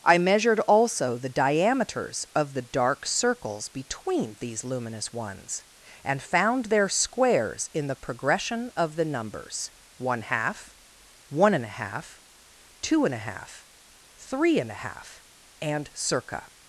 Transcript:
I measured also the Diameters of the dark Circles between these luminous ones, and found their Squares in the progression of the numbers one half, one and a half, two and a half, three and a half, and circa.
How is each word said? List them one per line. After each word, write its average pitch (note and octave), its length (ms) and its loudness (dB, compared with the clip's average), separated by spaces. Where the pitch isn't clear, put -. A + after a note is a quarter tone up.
I F3 140 8
measured G#3 440 4
also F#3+ 580 4
the C3 100 -6
Diameters D#3 960 2
of C#3+ 200 0
the C3+ 60 -2
dark B2+ 440 0
Circles B2 640 -2
between C3+ 680 -4
these A#2 240 -8
luminous A#2 500 -6
ones, G#2 500 -8
and C#3 200 -2
found A3 420 0
their G3+ 240 2
Squares G3 840 0
in D3+ 140 -4
the C3+ 100 -4
progression F#3+ 800 -2
of D#3 200 -2
the E3 100 2
numbers A#2 640 -6
one B2 260 -2
half, A#2 520 -2
one F#3+ 260 4
and B2+ 120 0
a G#2 100 -12
half, A2+ 460 -8
two D4+ 240 2
and D3 100 0
a A2 100 -8
half, - 440 -12
three D4+ 420 0
and A#2 140 -2
a F#2+ 80 -12
half, - 420 -12
and D3+ 320 -4
circa. - 580 -4